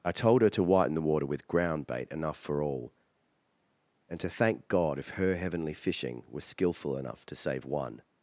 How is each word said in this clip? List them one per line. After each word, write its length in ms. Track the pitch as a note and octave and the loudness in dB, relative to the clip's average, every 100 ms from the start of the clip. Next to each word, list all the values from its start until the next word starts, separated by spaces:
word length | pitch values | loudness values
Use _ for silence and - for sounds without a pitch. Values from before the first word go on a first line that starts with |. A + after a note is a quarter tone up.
I 80 | F2 | -4
told 300 | E2+ A#2 B2 | 2 4 6
her 80 | A2 | 6
to 140 | G#2+ | 4
whiten 320 | F2 F#2+ C#2 | 4 6 4
the 60 | D#2+ | 2
water 240 | D#2 D2+ | 2 2
with 220 | C#2 C#2+ - | 0 -4 0
ground 380 | E2+ F2 D#2 | 0 2 -2
bait 240 | C2+ B1 B1 | -4 -6 -6
enough 280 | D#2 D#2 - | -4 -4 -6
for 260 | - D2 | -4 -2
all, 300 | D2 C2+ A#1 _ _ _ _ _ _ _ _ _ _ _ _ | -2 -4 -8 _ _ _ _ _ _ _ _ _ _ _ _
and 100 | E2+ | -6
to 100 | F2 | -6
thank 400 | - A2+ G2+ - | 0 0 0 0
God 300 | F#2 E2 C#2 | 2 2 0
if 120 | - | -6
her 240 | - F#2+ | -2 0
heavenly 380 | F2+ F2+ E2+ D#2 | 0 -2 -2 -4
fishing 520 | D#2 - E2+ B1+ A#1+ - | -4 -4 -2 -6 -8 -10
was 160 | B1+ | -10
skillful 520 | - - F2+ E2 D2+ C2+ | -8 0 0 0 -4 -4
enough 280 | C2 A1+ - | -6 -12 -12
to 80 | |
save 300 | - - C2 | -8 -4 -4
one. 380 | C2 C#2+ B1+ A1+ _ _ | -4 -4 -4 -10 _ _